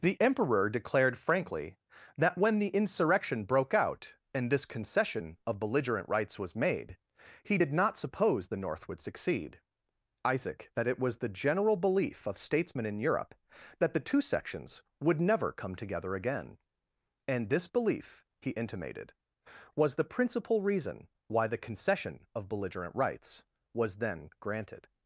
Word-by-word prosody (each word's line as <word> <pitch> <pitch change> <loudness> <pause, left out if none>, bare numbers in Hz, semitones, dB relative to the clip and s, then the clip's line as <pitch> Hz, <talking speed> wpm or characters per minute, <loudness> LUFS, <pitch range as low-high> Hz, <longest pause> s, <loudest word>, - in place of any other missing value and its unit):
The 180 +3 +3
Emperor 230 - +5
declared 130 +2 +3
frankly, 165 +7 -1 0.4
that 170 +4 +4
when 215 +4 +4
the 205 -1 +2
insurrection 180 - +2
broke 130 +4 +3
out - - +1 0.2
and 125 -3 -1
this 140 - +4
concession 85 -7 -1
of 115 -3 -3
belligerent 120 +2 0
rights - - 0
was - - -6
made, - - -1 0.5
he 205 -2 +2
did 170 -5 +3
not 195 +7 +3
suppose 145 -3 +1
the - - -5
North - - -6
would - - -9
succeed; - - -2 0.6
isaac 130 0 -1
that 115 0 0
it 125 0 0
was 125 -3 0
the - - -3
general' 150 - +3
belief 195 - +1
of 100 - -5
statesmen 150 -6 0
in 105 0 -4
Europe - - 0 0.5
that - - +3
the - - +2
two 280 - +2
sections 455 - -4 0.2
would 165 +2 +4
never 215 +6 +3
come 95 -2 -8
together 95 -1 -5
again, 95 - -4 0.7
and 125 -6 -1
this 180 - +2
belief, 240 -3 -1 0.2
he - - -2
intimated, - - -7 0.6
was 150 -3 +3
the 160 - +1
principal 235 -3 +1
reason 200 -2 -2 0.2
why 115 0 +2
the 115 +1 -3
concession 120 - -1
of 105 -5 -6
belligerent 100 -5 -5
rights - - -2 0.3
was 110 -4 -1
then 95 -10 -4
granted. 105 -1 -7
135 Hz, 155 wpm, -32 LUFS, -, 0.7 s, Emperor